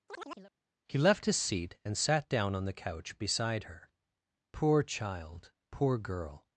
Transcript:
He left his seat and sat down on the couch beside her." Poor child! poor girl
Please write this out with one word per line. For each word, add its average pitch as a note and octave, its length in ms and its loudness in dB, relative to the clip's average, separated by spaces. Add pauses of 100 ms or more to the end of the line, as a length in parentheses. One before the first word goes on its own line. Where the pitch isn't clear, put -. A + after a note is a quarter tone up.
(880)
He C#3+ 100 -2
left F3+ 280 6
his G#3 100 4
seat - 480 -2
and G#2 140 -2
sat D3+ 300 2
down G2+ 260 2
on F#2+ 100 -2
the G2 100 -2
couch - 440 -8
beside A2 460 0
her." - 260 -18 (600)
Poor D3+ 320 4
child! E2+ 720 -8 (180)
poor C3 260 2
girl F2 480 -6 (120)